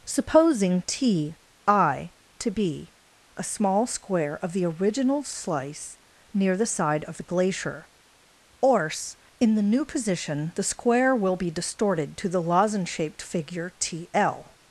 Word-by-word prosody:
Supposing 260 - +4
T 170 - 0 0.3
i 190 -3 +4 0.3
to 235 - -2
be 190 -10 -3 0.5
a - - -6
small 205 +2 +1
square 165 -10 -2
of 185 -2 -5
the 190 -3 0
original 225 - 0
slice 150 - -6 0.4
near 190 -3 +2
the 230 - +2
side 150 -9 0
of 160 0 -12
the - - -10
glacier; 185 +2 -2 0.7
or 230 -12 +4 0.5
in 225 -4 +5
the 215 - +2
new 230 +9 +2
position 170 - -3
the 200 - -2
square 245 +6 +3
will 190 -6 +1
be 185 -1 -3
distorted 175 -2 -2
to 200 - -3
the 185 0 0
lozenge 185 +2 +2
shaped 155 -2 -5
figure 175 0 -6
T 170 0 -3
l. - - 0
190 Hz, 145 wpm, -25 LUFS, 170-220 Hz, 0.7 s, in